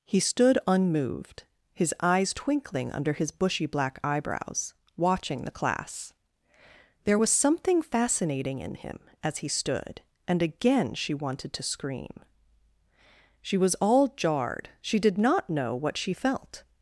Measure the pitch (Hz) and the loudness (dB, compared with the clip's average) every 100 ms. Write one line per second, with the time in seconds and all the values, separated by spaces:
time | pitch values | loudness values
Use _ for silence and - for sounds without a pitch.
0 | _ 190 - - 254 254 - 190 185 156 | _ 0 0 4 6 6 4 2 4 2
1 | 131 69 - - _ _ _ - 175 - | 0 -4 -10 -18 _ _ _ -4 -2 0
2 | 175 185 196 - - 285 - 131 123 - | 2 2 2 -2 0 -2 -2 -4 -4 -2
3 | 147 147 151 - 185 - 151 147 135 - | -2 0 -2 0 -2 0 -2 -2 -2 -2
4 | 147 147 - - - - - _ _ - | -2 -2 -2 -6 -6 -6 -8 _ _ 0
5 | 175 185 - 135 - - 139 - - - | 2 2 -2 -6 -6 -2 -2 -2 -6 -12
6 | - _ _ _ _ _ - - _ _ | -14 _ _ _ _ _ -20 -20 _ _
7 | - 208 220 - 277 330 - 359 - 233 | 0 2 4 4 4 4 4 2 2 0
8 | 240 - 170 135 135 135 82 - - - | 0 0 -2 -2 -4 -6 -10 -10 -10 -12
9 | - _ 156 - 147 - - 123 - - | -18 _ -6 -4 -6 -4 -2 -4 -4 -16
10 | _ _ - 180 170 - 240 269 131 - | _ _ -2 0 0 2 2 4 0 -4
11 | - 147 143 131 143 - - - 139 131 | -6 -4 -4 -6 -10 -8 -8 -6 -8 -8
12 | - - - _ _ _ _ _ _ _ | -12 -16 -20 _ _ _ _ _ _ _
13 | _ _ _ _ - 190 185 - 202 254 | _ _ _ _ -4 2 2 2 4 4
14 | 277 - 170 147 120 - - _ - 214 | 4 0 0 0 -2 -6 -12 _ -2 2
15 | 214 190 233 349 - 151 120 123 151 - | 2 4 2 2 0 -2 -2 -2 -4 -4
16 | - 180 175 170 - - _ _ | -6 -2 -2 -2 -8 -20 _ _